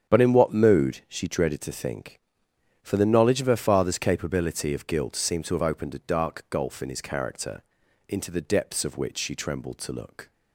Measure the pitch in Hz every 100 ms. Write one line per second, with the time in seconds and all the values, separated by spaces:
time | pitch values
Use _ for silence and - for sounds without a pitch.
0 | _ 131 123 123 - 107 110 92 67 -
1 | _ - 90 - 80 73 - - 65 53
2 | - _ _ _ _ _ _ _ - 101
3 | 104 113 117 131 131 117 - 98 90 -
4 | - 90 85 90 85 - 78 69 - 80
5 | 58 - - 85 78 85 82 76 73 71
6 | - 82 80 - _ 80 67 - 67 65
7 | - 71 62 - - 50 _ _ _ _
8 | _ 101 - 87 73 98 - - 73 62
9 | 64 - - 71 - 69 64 60 - 62
10 | - - - _ _